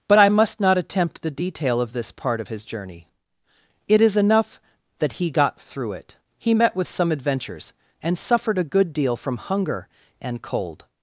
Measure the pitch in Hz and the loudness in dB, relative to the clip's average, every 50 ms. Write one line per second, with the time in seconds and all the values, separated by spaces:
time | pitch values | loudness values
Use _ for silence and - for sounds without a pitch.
0 | _ - 208 214 202 202 208 208 220 - - - 202 190 190 185 170 - - 196 | _ 4 6 6 6 6 6 2 2 0 0 0 2 2 2 2 -2 -4 -2 -2
1 | 175 160 _ - - 160 143 - 185 185 - - 160 131 120 120 123 113 120 123 | -2 -2 _ -6 -8 -6 -4 -4 -6 -6 -6 -2 -2 0 0 0 -2 -2 -4 -8
2 | 113 - - - - 135 117 110 107 - 113 104 - - 117 107 98 92 87 85 | -8 -8 -12 -6 -4 -4 -2 -2 -4 -8 -8 -10 -8 -10 -10 -8 -8 -10 -12 -16
3 | 82 _ _ _ _ _ _ _ _ _ _ _ _ _ _ _ _ - 214 208 | -18 _ _ _ _ _ _ _ _ _ _ _ _ _ _ _ _ 2 4 4
4 | 220 220 185 208 202 202 220 220 220 _ - _ _ _ _ _ _ _ _ _ | 4 4 4 2 2 4 4 2 2 _ -10 _ _ _ _ _ _ _ _ _
5 | 156 139 - - 180 165 135 160 143 131 _ _ - - - 139 123 107 95 80 | -4 -4 -2 -2 -4 -2 2 2 0 0 _ _ -20 -14 -8 -6 -6 -6 -6 -8
6 | - - - _ _ _ _ _ - 233 226 220 233 226 - 185 180 - - - | -12 -18 -20 _ _ _ _ _ 0 2 2 4 2 2 0 -2 -6 -4 -2 -2
7 | 175 170 160 143 127 143 135 131 - - 92 78 - - _ _ _ _ _ _ | 0 0 0 -2 -2 -2 -2 -2 -4 -8 -12 -14 -16 -20 _ _ _ _ _ _
8 | - 165 180 - - - 240 226 - 226 202 185 175 139 - 190 196 170 143 156 | -4 -4 -4 -4 0 0 0 0 0 -2 -2 -2 -2 0 2 2 2 2 0 -2
9 | 143 123 120 - - 135 123 117 - - 190 202 190 160 120 92 87 _ _ _ | 0 0 -2 -2 -4 -6 -6 -6 -4 -4 -2 -2 -2 -2 -4 -6 -8 _ _ _
10 | _ _ _ _ - 127 120 117 - - - 113 95 85 78 - - _ _ _ | _ _ _ _ -8 -8 -8 -8 -8 -4 -4 -4 -4 -4 -10 -14 -20 _ _ _